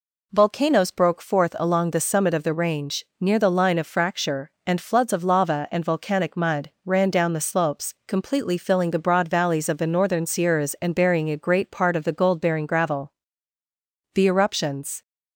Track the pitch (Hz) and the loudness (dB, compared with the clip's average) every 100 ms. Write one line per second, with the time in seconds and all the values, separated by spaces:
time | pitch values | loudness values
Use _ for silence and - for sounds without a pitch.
0 | _ _ _ 202 208 - 294 247 185 - | _ _ _ 2 2 2 2 2 2 2
1 | 175 170 - 196 170 - 170 170 170 165 | 0 0 -2 0 0 0 0 0 0 -2
2 | - 202 185 160 160 160 170 151 143 - | 0 0 2 0 -2 -2 -2 -2 -6 -8
3 | - _ 185 220 208 180 185 170 151 185 | -10 _ 0 2 2 2 2 0 -2 -2
4 | 175 - - 139 143 _ - 180 - 226 | -4 -4 -4 -4 -8 _ -4 -4 0 0
5 | 247 185 180 180 180 147 - 170 165 160 | 0 -2 2 2 2 -2 -2 -4 -2 -4
6 | - 196 165 - 165 147 151 _ - 185 | -2 -2 -2 -2 -2 -2 -6 _ -2 0
7 | 196 185 170 160 - 185 165 143 - - | 2 2 0 -2 -2 0 0 -2 -10 -14
8 | - 190 - 277 - 175 - 185 175 165 | -4 -4 -2 -4 -2 -4 0 0 2 -2
9 | 175 175 170 175 175 160 151 151 165 175 | 0 0 2 0 0 0 -2 -2 -2 0
10 | 196 175 165 - 170 160 147 - 175 170 | 0 -2 -4 -2 0 0 -2 -4 -4 2
11 | 180 170 156 151 - 180 - - 180 170 | 2 2 0 -4 0 0 -2 -2 0 0
12 | 160 156 185 170 175 160 151 165 165 143 | -4 0 0 2 0 -2 -2 -2 0 -4
13 | 143 _ _ _ _ _ _ _ _ _ | -6 _ _ _ _ _ _ _ _ _
14 | _ - 190 185 208 - 156 139 - - | _ 2 2 4 0 0 -4 -6 -10 -14
15 | _ _ _ | _ _ _